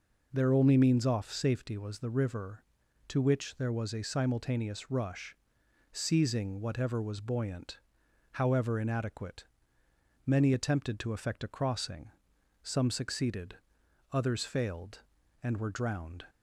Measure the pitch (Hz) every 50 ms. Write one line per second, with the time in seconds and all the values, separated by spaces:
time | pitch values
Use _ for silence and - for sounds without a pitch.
0 | _ _ _ _ _ _ 127 131 131 131 135 135 135 139 135 131 131 131 127 120
1 | 113 131 123 110 98 - - - - 139 123 - - - 110 101 101 104 104 -
2 | - 117 113 131 135 123 - 107 98 92 101 - _ _ _ _ _ _ _ _
3 | _ - - 143 127 139 139 135 - - - - 131 123 117 117 113 104 117 110
4 | 107 - - 139 131 127 123 117 - - 127 117 113 104 104 - - - 127 127
5 | 110 92 90 - - - - _ _ _ _ _ _ _ _ _ _ _ - -
6 | - - 165 160 156 127 117 117 101 95 95 98 107 117 107 117 127 120 120 117
7 | 107 107 104 101 104 113 123 120 113 101 90 87 - - - - _ _ _ _
8 | _ _ _ _ _ _ - - 131 127 131 131 117 117 113 110 110 113 113 117
9 | 110 104 _ - 101 87 - - - _ _ _ _ _ _ _ _ _ _ _
10 | _ _ _ _ _ 127 131 139 143 135 131 123 - - 147 143 - - 113 104
11 | - 117 110 101 - 120 107 _ - 104 - - 139 131 120 104 - - 90 80
12 | - 110 - _ _ _ _ _ _ _ _ _ _ - - 139 127 123 - -
13 | 123 - - - 139 120 107 98 87 85 - - _ _ _ _ _ _ _ _
14 | _ _ - 135 120 131 120 110 - - - 135 123 104 87 82 87 101 - -
15 | _ _ _ _ _ _ _ _ - 120 117 101 110 107 101 - 120 117 107 90
16 | 80 80 85 87 - - _ _